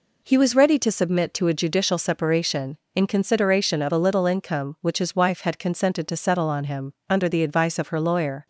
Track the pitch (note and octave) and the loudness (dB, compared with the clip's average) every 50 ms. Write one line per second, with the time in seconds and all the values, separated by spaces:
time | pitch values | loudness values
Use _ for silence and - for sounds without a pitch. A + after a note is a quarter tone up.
0 | _ _ _ _ _ - C4 C4 C4+ B3 A#3+ C4 C#4 D4+ D#4 C4+ - A3+ F#3+ - | _ _ _ _ _ 2 4 4 4 4 6 6 6 6 4 2 0 -2 0 0
1 | F#3 E3+ F3+ F3 E3+ - - - F3+ E3+ E3 D3+ F3 E3 D#3 F#3 F#3+ - F#3 E3+ | -2 0 2 0 0 -2 -4 -2 0 0 0 0 -2 0 0 0 0 0 -2 -2
2 | - - E3 - E3 D#3 D#3+ E3 E3 - - D3 C3+ C3+ D3 _ _ _ _ F#3 | -2 -4 -2 -2 0 0 2 0 0 -2 -4 -4 -6 -6 -10 _ _ _ _ -2
3 | G3 - - G3 G3 - A#3 G#3+ G#3 F#3+ F#3+ G3 G3+ - F3+ D3+ D3 C#3+ E3 E3 | 0 0 0 -2 0 0 0 0 2 2 2 2 0 -2 -2 -2 0 0 0 2
4 | F3 F#3+ G3 G3 F3+ F3+ F3+ F#3+ - - E3+ D3 C#3 C#3 D#3 _ - B2+ - - | 2 2 2 2 0 0 0 -2 -4 -4 -4 -4 -4 -6 -10 _ -4 -4 -2 -2
5 | F3+ E3+ - F#3 F3+ F#3 F3+ - - F3+ D#3+ _ - F3+ F3 - - F#3 F3+ - | -4 -2 0 0 2 2 0 -2 -4 -6 -6 _ -4 -4 -2 0 -2 -2 -2 -2
6 | D#3 - C#3 - - F#3+ F3+ F3+ E3 D#3 D3 C#3+ D3 C#3+ C#3+ C3+ C3+ C#3 - _ | -6 -6 -8 -4 -2 0 0 0 0 -2 -2 -4 -4 -6 -6 -6 -8 -10 -12 _
7 | _ _ F#3+ F#3+ F#3 E3+ F3 E3 D#3+ D3+ D3+ E3+ E3 E3 - - D3+ - - D#3+ | _ _ 0 0 2 0 0 0 0 0 2 0 0 0 -2 -4 -6 -4 -4 -2
8 | D#3+ E3+ E3+ F3 D#3+ C#3+ C3+ C#3 - | 0 0 0 0 0 -2 -4 -6 -10